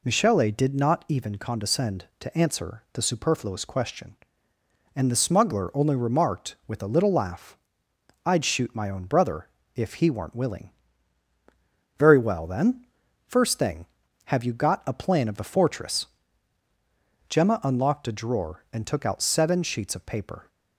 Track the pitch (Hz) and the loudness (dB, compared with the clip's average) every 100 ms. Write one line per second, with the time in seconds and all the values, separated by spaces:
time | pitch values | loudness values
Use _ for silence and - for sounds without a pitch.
0 | 127 - 220 208 110 107 131 139 143 - | -2 2 4 4 2 2 0 2 2 0
1 | - 139 107 101 - 117 101 - 120 95 | 0 -4 -2 -8 -6 -4 -2 -2 -2 -6
2 | - _ - 165 165 - 85 110 _ - | -10 _ -6 0 0 0 -8 -12 _ -6
3 | - 110 - 160 104 92 - 135 117 - | -4 -2 0 0 -2 -8 -6 -4 -4 -8
4 | - - _ _ _ _ _ _ _ - | -18 -20 _ _ _ _ _ _ _ -2
5 | 131 120 - 170 165 104 90 139 147 135 | 0 0 2 4 4 0 -2 0 0 2
6 | 120 131 160 92 - - - 110 101 139 | 0 2 2 0 -10 -16 -12 -8 0 2
7 | 202 165 95 87 - _ _ _ _ _ | 2 2 -2 -8 -18 _ _ _ _ _
8 | _ _ - 180 - - 123 113 104 95 | _ _ 0 0 0 -2 -4 -4 -6 -6
9 | 92 156 143 78 - _ _ - 110 - | 0 2 2 -2 -10 _ _ -6 -6 0
10 | 165 113 80 117 127 95 - _ _ _ | 0 0 -6 -6 -6 -6 -14 _ _ _
11 | _ _ _ _ _ _ _ _ _ _ | _ _ _ _ _ _ _ _ _ _
12 | 151 143 113 85 82 92 214 254 - _ | 8 8 6 -4 -4 0 0 0 -12 _
13 | _ _ _ 247 247 - 113 80 82 _ | _ _ _ 0 0 0 -2 -4 -16 _
14 | _ _ - 131 120 117 151 190 - - | _ _ -4 -2 -2 0 0 0 -4 -6
15 | - 175 113 101 98 190 165 - - - | 0 0 0 -4 -4 2 2 0 -6 -6
16 | - _ _ _ _ _ _ _ _ _ | -8 _ _ _ _ _ _ _ _ _
17 | _ _ _ - 190 226 139 127 135 143 | _ _ _ 2 2 2 0 2 0 0
18 | - 107 113 117 80 - _ 110 110 147 | -6 -6 -4 -2 -4 -10 _ -10 -4 -2
19 | 107 95 - - 160 180 165 - 98 92 | -2 -2 -2 0 2 0 -2 -6 -6 -10
20 | - 113 - 80 - _ _ | -6 -8 -8 -14 -16 _ _